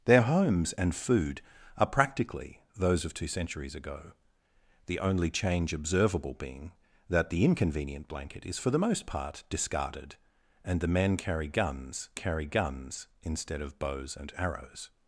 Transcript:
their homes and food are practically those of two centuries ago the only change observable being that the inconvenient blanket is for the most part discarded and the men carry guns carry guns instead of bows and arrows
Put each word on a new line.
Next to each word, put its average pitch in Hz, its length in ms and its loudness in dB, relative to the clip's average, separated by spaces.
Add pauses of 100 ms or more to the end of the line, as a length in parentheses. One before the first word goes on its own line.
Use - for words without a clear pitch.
their 120 180 8
homes 127 500 4
and 90 220 0
food 78 460 0 (360)
are 107 80 6
practically - 760 -2 (120)
those 90 300 2
of 80 80 -6
two - 140 -6
centuries 78 480 -6
ago 71 380 -12 (760)
the 87 120 0
only 92 300 4
change 87 440 0
observable 82 600 2
being 67 380 -10 (360)
that 85 220 2
the 85 160 4
inconvenient 73 640 0
blanket 71 380 -12
is - 120 -8
for - 140 0
the 147 80 2
most 208 260 0
part - 440 -8
discarded 69 680 -4 (480)
and 90 160 0
the 82 80 2
men 92 300 4
carry 80 300 -2
guns 67 680 -4
carry 80 300 -2
guns 67 600 -4 (160)
instead 78 380 -6
of 71 180 -10
bows 67 380 -6
and 71 200 -12
arrows - 540 -6 (160)